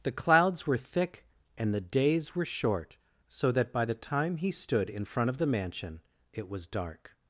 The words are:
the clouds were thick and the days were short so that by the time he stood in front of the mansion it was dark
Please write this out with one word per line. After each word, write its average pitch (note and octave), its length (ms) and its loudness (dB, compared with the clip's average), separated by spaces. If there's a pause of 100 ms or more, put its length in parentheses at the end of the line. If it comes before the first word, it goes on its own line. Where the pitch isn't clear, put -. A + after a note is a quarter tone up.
the C#3 80 -2
clouds E3+ 540 4
were C3+ 120 2
thick - 480 -4 (320)
and A2 160 0
the G#2 80 0
days C#3+ 540 0
were F3 100 -2
short G2 520 -2 (300)
so - 240 0
that B2 220 0
by A#2+ 120 0
the A2+ 100 0
time D#3 440 -2
he F#3 140 -2
stood - 380 0
in G#2 140 -6
front A#2+ 280 0
of C3 80 -4
the E3 80 0
mansion F#2 560 -4 (320)
it G2 160 -10
was F#2+ 180 -8
dark F2 480 -8 (140)